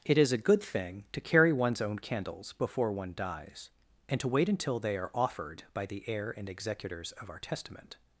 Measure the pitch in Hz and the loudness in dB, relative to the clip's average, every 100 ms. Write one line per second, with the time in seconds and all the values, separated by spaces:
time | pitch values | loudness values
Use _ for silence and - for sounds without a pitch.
0 | - 147 139 120 143 208 - 101 90 98 | 4 6 6 4 4 4 4 -4 -4 -10
1 | - - - 165 165 135 120 117 107 104 | -10 -10 4 8 8 6 2 2 -2 -4
2 | - 113 87 85 101 - 123 - 113 98 | -4 -4 -4 -8 -14 -4 -4 0 0 0
3 | 92 87 92 80 73 - - _ _ _ | -4 -4 -6 -6 -12 -16 -20 _ _ _
4 | - 135 131 135 175 202 - 117 107 98 | -4 -2 2 2 4 2 0 0 0 -2
5 | 92 120 127 - 76 80 - - 101 101 | -2 0 0 -2 -10 -12 -10 -8 -6 -8
6 | - 107 107 107 98 95 110 104 98 85 | -6 -6 -6 -8 -10 -6 -6 -6 -8 -8
7 | 85 - 98 80 - - - - - - | -10 -12 -14 -14 -8 -8 -8 -14 -16 -20
8 | _ _ | _ _